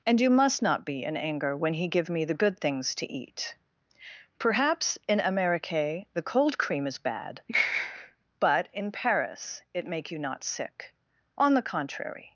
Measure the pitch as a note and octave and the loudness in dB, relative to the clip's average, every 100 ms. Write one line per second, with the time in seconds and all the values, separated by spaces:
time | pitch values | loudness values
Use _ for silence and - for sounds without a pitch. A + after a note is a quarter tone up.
0 | - A#3+ B3+ B3+ C4+ - G3 C3 - C3+ | 4 4 6 6 4 4 2 0 -2 -4
1 | D3+ D#3 D#3 D3+ C#3+ C#3+ D#3+ D#3+ F3 F3+ | -4 -2 -2 -2 -2 0 0 0 0 0
2 | E3 E3+ D#3 D#3+ G#3 F#3+ D3 C3+ B2+ - | 0 -2 -2 2 2 2 -2 -2 -4 -6
3 | - C3+ A#2 - - - _ _ _ _ | -6 -8 -10 -10 -12 -12 _ _ _ _
4 | - - - _ A#3 A3 C#4+ E4 - - | -20 -20 -20 _ 0 2 2 0 -2 -4
5 | - G#3 F#3+ F#3+ F3+ E3+ - E3 D3+ E3 | 0 2 2 2 2 2 0 -2 0 -4
6 | G#3 E3+ - B3 D4 - - D3 C#3 - | -4 -6 0 2 2 2 -2 -2 -2 -2
7 | B2 A2 G2 - - - - - - - | -4 -4 -8 -12 -4 0 0 -2 -6 -12
8 | - _ _ _ F3+ D3 F3+ G3+ G3+ G3+ | -20 _ _ _ 4 4 0 -6 -6 -2
9 | B3+ F#3+ B2 - - - _ F3+ E3+ E3 | 2 2 0 -6 -14 -14 _ -6 -4 -6
10 | D#3 D#3+ C#3+ - - - C3 - - _ | -6 -6 -4 -4 -6 -6 -8 -10 -20 _
11 | _ _ _ - C#4+ C4+ A#3 E3+ F3 - | _ _ _ 2 4 4 2 -2 -4 -6
12 | - - - | -8 -8 -14